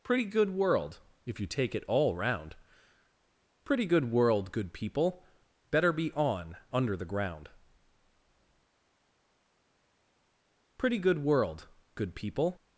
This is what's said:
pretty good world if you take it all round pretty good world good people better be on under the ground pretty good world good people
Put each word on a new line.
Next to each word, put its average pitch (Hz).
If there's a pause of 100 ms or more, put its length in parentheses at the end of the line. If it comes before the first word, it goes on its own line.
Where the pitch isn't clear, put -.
pretty 247
good 208
world 180 (260)
if 117
you 104
take 127
it 104
all 120
round 90 (1080)
pretty 247
good 160
world 113
good 98
people 147 (460)
better 160
be 156
on 92 (140)
under 123
the 87
ground 87 (3250)
pretty 240
good 175
world 113 (280)
good 98
people 143 (200)